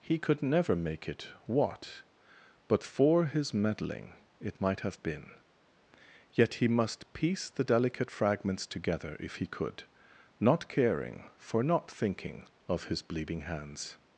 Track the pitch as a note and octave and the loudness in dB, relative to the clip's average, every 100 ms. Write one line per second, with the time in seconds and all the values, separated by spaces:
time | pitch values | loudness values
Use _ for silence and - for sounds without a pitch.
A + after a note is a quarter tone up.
0 | - E3 - D3 C#3 D#3+ E3+ F2 E2 D#2+ | 0 0 2 2 2 2 2 2 0 -4
1 | - D2+ - - - B2+ G#2+ - - - | -8 -10 -12 -14 -2 2 2 -2 -16 -18
2 | - _ _ - - _ _ G#2 - - | -20 _ _ -20 -20 _ _ 0 0 2
3 | C#3+ E3+ D#3+ D3+ C#3 G#2 G#2+ G#2+ D#2 - | 6 6 2 0 0 0 0 0 -4 -6
4 | G#1 - _ _ G#2 - F#2+ F#2+ G#2 - | -12 -20 _ _ -10 0 0 0 -4 -4
5 | E2 D2 - - _ _ _ _ _ - | -6 -6 -12 -20 _ _ _ _ _ -20
6 | - - _ - A2+ - A#2+ A#2 A2+ - | -20 -20 _ 4 4 4 2 4 0 -4
7 | - - D#3+ F#3+ - - B2 A#2 B2 - | -14 -2 -2 -2 -6 -4 2 4 4 0
8 | - - G#2 G#2 G2 F#2 - F2+ F2 E2 | -6 2 2 2 0 -2 -4 -4 -2 -2
9 | D#2+ D2+ E2 - F#2 - D#2 - - _ | -4 -8 -10 -6 -6 -2 -4 -4 -20 _
10 | - - - _ G#2 E3+ - - A#2 D#2 | -20 -20 -20 _ 4 4 0 2 2 2
11 | A#1+ G1+ - - - A2+ C#3 E3+ - - | -4 -10 -18 -20 -2 0 2 0 -2 -2
12 | G#2+ F2+ D2+ - - _ - F2 - E2 | -2 -2 -8 -12 -18 _ -4 -4 -2 -6
13 | - E2 D2+ E2+ D#2 D#2 D2 D2 - - | -4 -6 -4 -6 -6 -8 -8 -12 -14 -16
14 | _ | _